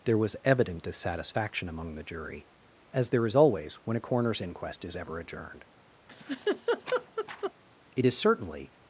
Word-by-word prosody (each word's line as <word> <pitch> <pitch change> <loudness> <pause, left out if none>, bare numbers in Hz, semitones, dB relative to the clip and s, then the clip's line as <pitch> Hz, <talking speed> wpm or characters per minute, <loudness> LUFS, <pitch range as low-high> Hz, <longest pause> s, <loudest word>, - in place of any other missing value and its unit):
There 115 -2 +4
was 110 -2 +3
evident 120 -11 +4
dissatisfaction 105 -1 -2
among 80 0 -9
the 75 0 -10
jury, - - -10 0.4
as 125 -3 0
there 120 -3 +4
is 115 - -1
always 150 -1 +6
when 115 - -1
a 115 - -1
coroner's 115 -3 +1
inquest 90 -4 -7
is 90 -1 -6
ever 85 -2 -7
adjourned. 85 - -12 2.3
It 130 0 +3
is 125 -1 +6
certainly 220 - +1
110 Hz, 140 wpm, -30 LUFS, 90-125 Hz, 2.3 s, always